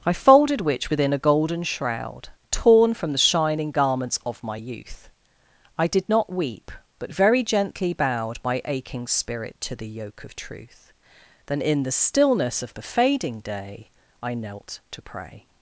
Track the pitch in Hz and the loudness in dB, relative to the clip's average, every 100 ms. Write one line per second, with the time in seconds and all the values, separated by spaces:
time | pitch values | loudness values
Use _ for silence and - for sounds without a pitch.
0 | - 180 - 269 294 285 160 135 - 147 | -2 2 8 8 8 0 0 -2 0 0
1 | 139 139 151 147 160 170 175 - 131 117 | 2 2 4 4 2 -2 -6 -4 -4 -4
2 | 117 127 - - _ - 240 226 226 226 | -8 -12 -18 -20 _ 2 8 8 6 2
3 | 160 139 - 170 156 156 151 147 135 127 | -4 0 2 2 2 0 -2 2 2 2
4 | 127 - - 117 110 110 117 110 - - | -2 -4 -6 -8 -8 -8 -10 -12 -12 -16
5 | - _ _ _ _ _ _ - 170 190 | -16 _ _ _ _ _ _ -4 0 0
6 | - 220 - 185 143 110 - - _ _ | 2 0 0 -4 -4 -6 -14 -18 _ _
7 | - - 196 254 233 214 196 - 180 170 | -10 2 4 4 2 0 -2 -2 -4 -2
8 | 139 120 113 117 123 127 - 135 - 127 | -2 -2 -6 -6 -4 -4 -4 -6 -6 -10
9 | 123 - - 117 110 - - 117 110 110 | -4 -4 -4 -8 -10 -10 -10 -8 -8 -10
10 | 104 - - - - 110 113 - _ _ | -12 -12 -16 -16 -14 -14 -16 -20 _ _
11 | _ - _ _ - 143 143 147 131 - | _ -20 _ _ -6 -4 0 0 0 -2
12 | - 277 285 233 123 - 123 - - - | 0 4 4 4 0 -4 -10 -12 -4 2
13 | 262 285 147 113 107 101 98 107 110 _ | 2 2 -4 -6 -8 -8 -8 -14 -18 _
14 | _ _ 123 120 107 104 - - _ - | _ _ -6 -6 -6 -10 -14 -18 _ -18
15 | - 98 85 104 _ _ | -14 -14 -14 -18 _ _